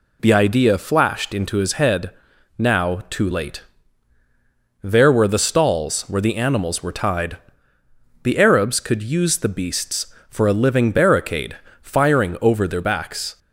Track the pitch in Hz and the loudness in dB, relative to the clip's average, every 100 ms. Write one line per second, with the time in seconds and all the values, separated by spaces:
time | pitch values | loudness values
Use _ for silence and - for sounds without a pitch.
0 | _ _ 110 104 104 120 123 95 - 156 | _ _ 2 4 4 2 2 0 0 0
1 | 123 - - 101 95 101 95 - 143 92 | 0 -2 -8 -6 -4 -2 -4 0 0 0
2 | 90 _ _ _ _ - 117 101 87 90 | -6 _ _ _ _ -4 0 0 -2 -4
3 | - - 98 87 71 - - _ _ _ | -8 -4 -2 -2 -8 -14 -20 _ _ _
4 | _ _ _ _ _ _ _ _ 98 113 | _ _ _ _ _ _ _ _ 0 4
5 | 143 123 104 104 - 160 151 85 76 - | 6 6 4 2 0 2 2 0 -4 -8
6 | - 95 107 107 127 131 85 85 87 - | -4 -2 0 0 -2 0 -2 -6 -8 -4
7 | 107 87 85 87 _ _ _ _ _ _ | -4 -2 -6 -10 _ _ _ _ _ _
8 | _ _ 123 110 214 135 107 - - 113 | _ _ -4 2 4 4 2 -4 -4 -4
9 | 107 165 175 - 110 95 90 - - - | -2 -2 -2 -2 -4 -4 -6 -6 -8 -10
10 | - - _ - 107 101 131 127 117 - | -10 -16 _ 0 2 4 2 2 2 2
11 | 185 113 - 80 58 - - _ - 135 | 2 2 0 -8 -8 -14 -20 _ -4 0
12 | 143 143 92 87 113 110 92 90 98 95 | 2 2 0 0 0 2 0 -2 -2 -4
13 | 80 - - - _ | -6 -10 -12 -14 _